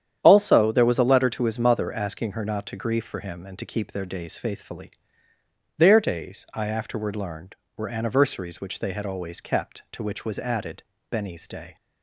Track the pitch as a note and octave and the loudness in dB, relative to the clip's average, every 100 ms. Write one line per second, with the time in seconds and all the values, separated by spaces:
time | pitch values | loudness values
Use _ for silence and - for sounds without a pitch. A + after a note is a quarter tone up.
0 | _ _ E3 G3+ - C3 A2 A2+ A#2+ A#2+ | _ _ 8 8 8 6 6 4 4 4
1 | B2 C3 B2+ - A#2 A2+ A#2+ A#2 F2+ G2 | 4 4 4 0 -2 2 2 2 0 -4
2 | G#2 - A2 A2+ G#2 G#2 - G2 A#2 A2+ | -6 -4 -6 -4 -4 -4 -6 -8 -4 -4
3 | - F#2+ G2 F2 F#2+ F#2 - A#2 G#2 G2+ | -4 -8 -8 -10 -12 -12 -6 -6 -4 -6
4 | F#2 F#2 E2+ - A#2 G2+ - E2+ F2 _ | -6 -6 -8 -6 -6 -6 -10 -14 -14 _
5 | _ _ _ _ _ _ _ - F3 A3 | _ _ _ _ _ _ _ 4 6 6
6 | E3+ F2 D#2+ F#2 - A2+ G#2+ A2 - A2+ | 4 -4 -8 -14 -10 -6 -2 -4 -4 -4
7 | G#2+ G#2 F#2 D#2+ F#2 - _ - G#2+ A2+ | -4 -4 -6 -8 -14 -20 _ -10 -6 -4
8 | A2+ B2 C#3 - F2+ E2+ F#2+ - G2+ F#2+ | 0 2 2 0 -8 -8 -10 -6 -6 -4
9 | G2+ F#2+ E2+ F2 - A2 E2 - _ - | -4 -6 -6 -8 0 -2 -2 -16 _ -8
10 | G#2 G2 A2+ G2+ B2 A2+ F2+ - _ _ | -6 -4 -6 -4 -4 -4 -4 -12 _ _
11 | _ A2+ G2+ E2+ - F2 D#2+ - _ _ | _ -6 -4 -8 -10 -10 -12 -20 _ _